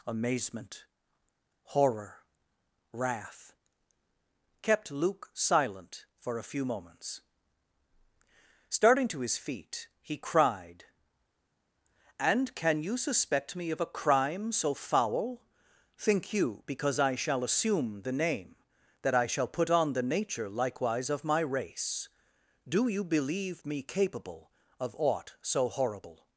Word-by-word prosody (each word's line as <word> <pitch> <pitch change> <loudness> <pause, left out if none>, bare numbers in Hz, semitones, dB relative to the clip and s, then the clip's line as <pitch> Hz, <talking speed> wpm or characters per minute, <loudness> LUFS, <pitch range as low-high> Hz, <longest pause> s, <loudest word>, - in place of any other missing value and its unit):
Amazement, 120 0 -4 0.8
horror, 125 -8 0 0.7
wrath, 120 -2 -5 1.1
kept 215 -3 +3
Luke 175 +7 -2
silent 130 - +1
for 120 -1 -5
a - - -10
few 140 +5 -4
moments. 90 -9 -7 1.5
Starting 250 +4 +6
to 160 -9 -5
his 120 -3 +1
feet, - - -8
he 150 - -6
cried: 95 - +2 1.3
"And 260 +1 +2
can 160 -2 +2
you 225 +9 -2
suspect 180 - +2
me 170 -2 -4
of 160 - -3
a 170 - 0
crime 150 +10 +2
so 150 -8 +2
foul? 245 - 0 0.5
Think 210 -2 +1
you, 115 - 0
because 145 +1 -1
I 135 -2 +4
shall 130 -1 0
assume 125 - +2
the 130 - -4
name, 150 - -1 0.4
that 135 -1 +1
I 120 -1 +5
shall 130 0 0
put 170 -1 0
on 160 -5 +4
the 125 -1 0
nature 200 - -2
likewise 125 +2 -1
of 145 +1 -2
my 155 +1 +3
race? 135 -5 -3 0.6
Do 220 +9 +3
you 205 -1 -1
believe 170 +3 -1
me 145 -1 -4
capable 190 +8 -3 0.3
of - - -5
aught - - 0
so 125 -2 +1
horrible?" 100 -11 -4
145 Hz, 125 wpm, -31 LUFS, 125-175 Hz, 1.5 s, Starting